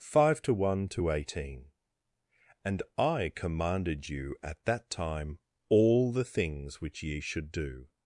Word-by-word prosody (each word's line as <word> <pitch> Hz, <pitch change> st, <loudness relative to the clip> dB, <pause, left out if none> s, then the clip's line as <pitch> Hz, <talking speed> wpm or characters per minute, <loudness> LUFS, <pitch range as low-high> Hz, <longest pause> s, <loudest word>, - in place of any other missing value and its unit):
Five 155 Hz, 0 st, +6 dB
to 135 Hz, -, +3 dB
one 95 Hz, -2 st, +1 dB
to 85 Hz, -3 st, 0 dB
eighteen 70 Hz, -3 st, -5 dB, 1.0 s
And 100 Hz, -1 st, -1 dB, 0.2 s
I -, -, +2 dB
commanded 85 Hz, -2 st, -2 dB
you 70 Hz, -2 st, -6 dB
at 75 Hz, +1 st, -10 dB
that 115 Hz, +1 st, 0 dB
time 75 Hz, -4 st, -4 dB, 0.3 s
all 115 Hz, +3 st, +7 dB
the 130 Hz, +1 st, +1 dB
things 75 Hz, -, -3 dB
which -, -, -8 dB
ye 75 Hz, -1 st, -4 dB
should 75 Hz, +1 st, -5 dB
do. 70 Hz, -7 st, -6 dB
80 Hz, 140 wpm, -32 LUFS, 75-105 Hz, 1.0 s, all